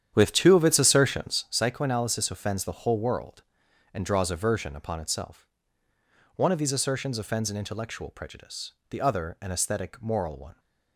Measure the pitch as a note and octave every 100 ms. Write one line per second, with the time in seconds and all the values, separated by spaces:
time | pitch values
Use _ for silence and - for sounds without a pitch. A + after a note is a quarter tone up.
0 | _ - G2+ - E3+ F#3 D#3 D3 C3 C#3
1 | C3+ - - - - - A#2 - C#3+ A#2+
2 | A#2+ - - G#2+ G#2 G2 - - A#2 A2
3 | A#2 F#2 - - _ _ _ _ _ -
4 | F#2 G2 F#2 E2 A2 A2+ D#2+ D2 - E2
5 | D#2+ - - - _ _ _ _ _ _
6 | _ _ _ - D3 E3+ D3 C3+ - C3
7 | C3+ C3 G2+ A2+ G#2+ G#2 G2+ G#2 A2+ -
8 | D#2 - D#2 - - - - _ _ A2+
9 | C3+ G2 E2 F#2 G2 F2+ - G#2 F2+ -
10 | A2 A2 E2+ C#2+ C2 - _ _ _